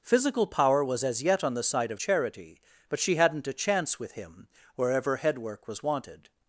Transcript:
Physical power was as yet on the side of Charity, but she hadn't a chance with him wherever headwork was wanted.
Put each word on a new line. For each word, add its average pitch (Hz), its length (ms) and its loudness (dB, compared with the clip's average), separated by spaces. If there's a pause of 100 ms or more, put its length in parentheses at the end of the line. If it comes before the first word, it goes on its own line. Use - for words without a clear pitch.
Physical 247 460 2
power 139 360 4
was 127 200 -2
as 123 200 -2
yet 185 200 2
on 139 100 0
the 120 100 -4
side 120 280 -2
of 104 100 -8
Charity, 104 640 -2 (280)
but 147 100 -2
she 185 160 0
hadn't 156 320 4
a 135 60 -4
chance 190 460 -2
with 110 140 -10
him 90 360 -14 (260)
wherever 131 420 0
headwork 123 500 -4
was 107 160 -10
wanted. 123 460 -6 (200)